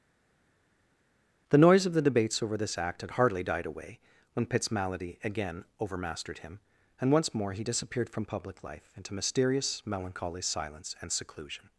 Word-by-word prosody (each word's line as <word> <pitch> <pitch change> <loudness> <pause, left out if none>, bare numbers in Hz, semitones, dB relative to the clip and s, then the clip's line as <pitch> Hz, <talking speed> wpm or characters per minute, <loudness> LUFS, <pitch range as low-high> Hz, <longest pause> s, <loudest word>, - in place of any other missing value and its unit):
The 145 - +8
noise 185 +5 +10
of 180 - -1
the 160 - +4
debates 115 -6 +3
over 110 -2 -2
this 105 -1 -3
act 85 +1 -4
had - - -10
hardly 125 -8 +2
died - - -2
away - - -11 0.3
when 120 -1 -1
Pitt's 120 0 -1
malady 95 -3 -4
again 100 -5 -5
overmastered 90 -6 -6
him, 85 +4 -15 0.4
and 130 +2 +2
once 160 -4 +3
more 100 -3 -3
he 100 - -7
disappeared 120 0 -2
from 110 - -6
public - - -9
life - - -14
into 95 +1 -12
mysterious 130 +7 +1
melancholy 90 -3 -7
silence 75 -3 -4
and - - -6
seclusion. - - -6
110 Hz, 165 wpm, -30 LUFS, 95-125 Hz, 0.4 s, noise